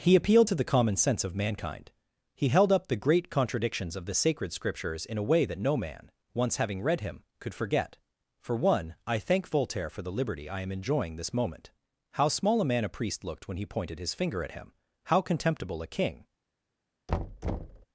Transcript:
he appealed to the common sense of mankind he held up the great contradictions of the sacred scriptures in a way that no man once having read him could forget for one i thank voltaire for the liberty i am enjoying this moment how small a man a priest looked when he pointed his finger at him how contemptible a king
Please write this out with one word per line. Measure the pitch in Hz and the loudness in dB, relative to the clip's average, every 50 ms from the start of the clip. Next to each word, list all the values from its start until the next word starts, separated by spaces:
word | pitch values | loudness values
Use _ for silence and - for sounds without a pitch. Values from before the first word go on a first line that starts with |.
he | - 175 185 | 8 8 6
appealed | 175 - - 214 233 226 | 6 8 8 8 8 8
to | - 196 | 6 4
the | 147 127 - | 0 2 4
common | - 127 117 110 98 | 4 4 4 4 2
sense | - - 143 117 - - | 2 2 2 0 0 -2
of | 92 87 | -4 -2
mankind | 98 101 110 107 - - 78 67 50 - - _ _ _ _ _ _ _ _ _ | -2 -2 -2 -2 -4 -6 -8 -8 -10 -14 -20 _ _ _ _ _ _ _ _ _
he | _ 147 | _ 0
held | 127 117 175 208 190 | 4 6 6 6 6
up | 196 180 - | 4 2 2
the | - 131 104 - | -2 -4 0 2
great | 135 160 175 170 - | 4 4 4 2 0
contradictions | - 139 127 110 - 113 107 113 - - 98 85 82 | 0 0 0 0 0 -2 -2 -2 -2 -4 -6 -6 -6
of | 95 87 | -6 -6
the | 98 - | -4 -2
sacred | - - 160 156 - 104 87 - | 0 2 0 0 0 -4 -6 -6
scriptures | - - 107 92 - - 85 80 80 - | -4 -4 -4 -4 -2 -4 -4 -4 -4 -6
in | - 110 | -6 -4
a | 107 104 113 | -4 0 2
way | 160 170 139 | 4 4 4
that | 90 85 90 | 2 -2 -2
no | 104 135 151 | 0 0 0
man | 131 90 78 - 50 - - _ _ _ _ _ | 0 -2 -4 -8 -12 -18 -20 _ _ _ _ _
once | 113 123 117 - | 0 0 0 0
having | - 127 101 101 95 | -2 -2 -2 -2 -4
read | 101 143 175 143 | -2 -2 -2 -2
him | 107 90 82 - _ _ _ | -4 -8 -8 -10 _ _ _
could | _ - - - | _ -10 -10 -6
forget | - 117 101 151 131 87 - - _ _ _ _ _ _ _ _ _ | -6 -4 0 0 0 0 -2 -10 _ _ _ _ _ _ _ _ _
for | _ - 120 | _ -4 -2
one | 113 143 196 165 101 82 80 82 _ _ | 0 2 2 2 2 -2 -6 -12 _ _
i | 120 117 110 | -2 -2 -2
thank | - - 180 196 180 | 0 0 0 0 0
voltaire | - - 147 127 - - 101 85 76 | 0 0 0 0 0 -2 -6 -6 -4
for | - - | -6 -6
the | 85 90 | -6 -4
liberty | 90 117 135 117 87 73 76 | -2 -2 -2 -2 -4 -6 -6
i | 76 95 95 | -8 -6 -6
am | 95 95 | -4 -4
enjoying | 98 95 98 123 147 143 98 82 80 | -6 -4 -2 0 0 0 0 -2 -6
this | 80 82 - - | -8 -8 -4 -2
moment | 123 123 92 76 - - - _ _ _ _ _ _ _ _ | -2 -2 -2 -4 -8 -16 -20 _ _ _ _ _ _ _ _
how | - - 139 151 | -2 0 0 0
small | - - - 202 233 233 | 0 0 0 2 2 2
a | 190 | 2
man | 135 123 120 110 | 2 2 0 0
a | 98 | -2
priest | - - 120 101 - - - | -4 -4 -4 -4 -4 -4 -6
looked | 90 78 - - - | -8 -8 -8 -8 -8
when | 95 | -6
he | 87 104 | -6 -6
pointed | - - 113 90 78 82 76 | -4 -4 -6 -4 -4 -6 -8
his | 90 - - | -8 -8 -4
finger | - 185 175 113 90 | -4 -4 -2 -2 -4
at | 78 - - | -4 -6 -8
him | - - - _ _ _ _ _ _ _ | -14 -16 -16 _ _ _ _ _ _ _
how | - 160 190 | 2 2 2
contemptible | 185 - 175 151 - 165 160 - 113 90 87 80 | 2 2 -2 2 2 0 0 0 -4 -6 -4 -6
a | 82 | -6
king | - - - 185 113 73 60 - _ _ _ _ _ _ _ _ _ _ _ _ _ _ _ _ - 82 - - - - - - - - 82 85 - - - - _ | -6 -2 -2 -2 -2 -2 -8 -20 _ _ _ _ _ _ _ _ _ _ _ _ _ _ _ _ -2 -2 -2 -2 -6 -10 -6 -4 -4 -4 -4 -8 -12 -16 -20 -20 _